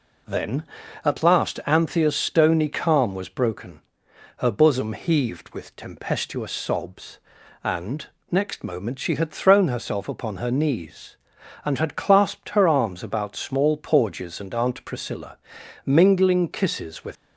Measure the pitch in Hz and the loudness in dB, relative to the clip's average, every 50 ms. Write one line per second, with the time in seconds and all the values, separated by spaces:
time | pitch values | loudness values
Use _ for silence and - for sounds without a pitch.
0 | _ _ _ _ _ - 101 92 82 92 117 151 160 _ - - - - - - | _ _ _ _ _ -6 -4 -4 -2 -2 -4 -6 -6 _ -18 -20 -18 -18 -20 -2
1 | - 151 139 - - 170 180 156 110 - - - - - 151 165 170 - - 170 | -2 -2 0 2 4 4 4 4 2 -2 -6 -8 -2 0 2 2 2 0 0 0
2 | 156 151 139 - - - _ 165 156 160 165 160 156 147 - - - 170 160 147 | 0 2 0 -2 -6 0 _ 4 4 4 4 2 0 -2 -2 -2 0 2 4 4
3 | 123 104 95 95 92 - _ - 127 113 107 - - 92 80 78 _ _ _ _ | 4 2 -2 -6 -8 -8 _ 0 0 0 0 -4 -12 -16 -16 -18 _ _ _ _
4 | _ _ _ - - - _ - - 123 101 - 151 160 127 123 110 107 - - | _ _ _ -20 -20 -20 _ -2 -2 -2 4 6 4 4 4 2 -4 -4 -6 -6
5 | - - 165 151 131 110 120 - - - - - - - _ - - 101 92 - | -2 0 2 2 2 -2 -4 -8 -14 -14 -14 -14 -14 -14 _ -14 -14 -14 -14 -12
6 | - - 151 - - - - 131 113 98 - - - - 117 90 - 90 95 - | -6 -4 -4 -4 -4 -6 -6 -8 -6 -6 -8 -8 -4 -4 -4 -4 -4 -8 -14 -18
7 | - - - _ _ _ _ - - - - _ - 110 92 85 87 101 139 151 | -20 -20 -20 _ _ _ _ -20 -20 -20 -20 _ -4 -4 -4 -4 -4 -6 -6 -6
8 | - - _ _ _ _ - 185 202 - - - - 98 87 90 95 113 135 - | -8 -14 _ _ _ _ -2 -2 0 -2 -8 -10 -8 -8 -6 -6 -6 -6 -6 -4
9 | - - 151 120 160 160 - - - 190 196 202 190 143 123 117 - - 113 101 | -4 -4 -2 -2 -2 -6 -6 2 6 6 6 8 6 2 0 -2 -4 -4 -4 -4
10 | 95 - 131 - - 110 98 90 117 123 123 143 156 156 127 92 82 80 - - | -4 -6 -8 -6 -6 -6 -4 -4 -2 -2 0 0 0 0 0 -2 -6 -10 -14 -20
11 | - - - _ _ _ _ _ - - - - - 147 139 - 160 156 - - | -20 -20 -20 _ _ _ _ _ -20 -20 -20 -8 -4 -4 -2 -2 -2 -4 -4 -8
12 | - - 196 196 208 - - _ _ - - 214 196 170 151 139 117 101 90 92 | 4 6 6 6 6 2 -2 _ _ -2 2 2 4 4 4 4 2 0 -2 -8
13 | - 104 113 110 104 104 - - - - 135 135 143 151 156 151 - - - 143 | -8 -4 -4 -4 -4 -4 -8 -12 -8 -4 0 2 2 2 0 0 0 4 4 4
14 | 120 101 - - 92 87 - - 101 95 101 117 120 127 127 - _ - 127 123 | 4 2 -2 -8 -10 -10 -8 -10 -10 -6 -2 0 0 0 -2 -4 _ -10 -10 -10
15 | - - 120 90 80 - - _ _ - - - - - - - _ 135 139 156 | -8 -8 -8 -8 -8 -14 -16 _ _ -20 -20 -20 -18 -20 -20 -8 _ 2 6 6
16 | 185 196 196 175 190 185 185 180 180 151 - - - 165 - - 90 80 - - | 8 6 6 4 4 2 4 2 0 0 0 -2 -2 -2 -2 -6 -10 -10 -12 -10
17 | _ 104 - _ _ _ _ | _ -12 -12 _ _ _ _